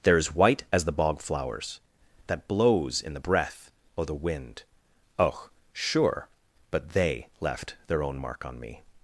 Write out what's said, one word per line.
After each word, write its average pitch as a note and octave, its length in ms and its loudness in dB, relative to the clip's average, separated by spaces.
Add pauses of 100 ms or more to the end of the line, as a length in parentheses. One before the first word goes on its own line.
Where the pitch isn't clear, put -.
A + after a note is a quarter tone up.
They're F2 140 8
as D#2+ 160 0
white G2 400 4
as F2+ 120 2
the D#2 80 -2
bog D#2 280 0
flowers C2 600 -8 (460)
that E2 200 -6
blows G2+ 540 2
in D2+ 140 -8
the C#2+ 60 -8
breath E2+ 540 -2 (260)
o' B2 80 -2
the A#2+ 100 -4
wind. B2+ 480 -6 (560)
Och, - 320 0 (220)
sure, - 560 0 (420)
but D2+ 220 -4
they D#2 360 0 (120)
left - 360 -6 (100)
their D#2 160 0
own C#2 160 -4
mark B1+ 260 -8
on B1 140 -10
me. A1+ 260 -14 (180)